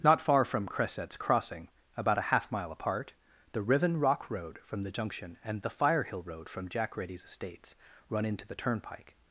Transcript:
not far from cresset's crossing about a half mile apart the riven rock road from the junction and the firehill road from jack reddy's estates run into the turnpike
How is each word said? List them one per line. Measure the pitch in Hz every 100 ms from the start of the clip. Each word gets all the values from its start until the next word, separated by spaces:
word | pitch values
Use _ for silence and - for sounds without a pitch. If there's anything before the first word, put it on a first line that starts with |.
not | 156 160
far | - 143
from | 120 113
cresset's | 101 - 110 - 85
crossing | - - 120 - 85 82 _ _
about | - 110 104
a |
half | - 123 -
mile | 104 87
apart | 80 110 98 135 _ _ _ _
the | 113
riven | 104 139 170 165
rock | 139 139 -
road | 104 82 -
from | - 104
the | 98
junction | 107 110 - 90 87
and | 113 107
the | 110
firehill | - 143 160 117 95
road | 85 80 78
from | - 92
jack | 117 110 -
reddy's | 90 90
estates | - - 95 87 - - - - _
run | 107
into | 110 104 -
the |
turnpike | - 131 110 - 90 - _ _